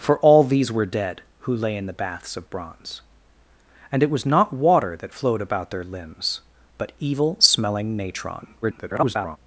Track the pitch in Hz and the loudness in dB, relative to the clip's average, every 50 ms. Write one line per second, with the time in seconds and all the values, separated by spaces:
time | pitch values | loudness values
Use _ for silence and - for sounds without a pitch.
0 | - - 143 - - 151 151 151 147 127 139 135 131 120 113 113 107 92 98 107 | 2 2 2 6 8 8 8 8 8 6 2 2 2 0 0 -2 -2 0 -2 -4
1 | 101 92 87 - - _ _ _ - - 123 113 113 110 107 101 98 95 92 - | -4 -4 -6 -10 -16 _ _ _ -4 -4 -2 -2 -2 -4 -4 -4 -6 -8 -6 -6
2 | 101 92 87 87 - - - 95 87 _ - 92 85 82 - _ - - - - | -8 -8 -8 -10 -12 -10 -12 -12 -12 _ -10 -10 -10 -10 -16 _ -18 -18 -18 -18
3 | _ _ _ _ _ _ _ _ _ _ _ _ _ _ _ - - - - 131 | _ _ _ _ _ _ _ _ _ _ _ _ _ _ _ -20 -12 -4 2 2
4 | 147 147 151 127 - 139 147 175 208 - - 127 139 170 180 160 - 90 85 80 | 2 2 2 -2 0 2 4 4 4 2 0 2 4 4 4 4 2 0 -8 -8
5 | - 95 - - - 127 113 104 101 - 104 95 87 - - 92 90 92 92 92 | -12 -14 -10 -2 0 0 0 0 -2 -4 -4 -4 -4 -6 -8 -8 -8 -8 -12 -12
6 | 85 80 80 - - - - - _ _ _ _ _ _ _ - 110 - - _ | -12 -14 -14 -8 -6 -6 -6 -8 _ _ _ _ _ _ _ -10 -10 -10 -8 _
7 | 151 143 143 135 147 156 175 - - - - - 110 104 104 104 104 110 110 104 | -4 -4 -2 0 0 -2 2 4 4 4 4 2 0 -2 -2 -2 -4 -4 -4 -4
8 | 98 92 - - - 85 85 - - - - _ 117 110 - - - - 98 110 | -6 -6 -8 -8 -10 -10 -10 -12 -16 -20 -10 _ -4 -4 -4 -4 -10 -8 -2 -2
9 | 156 123 - 113 95 82 78 _ _ | -2 0 0 -4 -6 -6 -10 _ _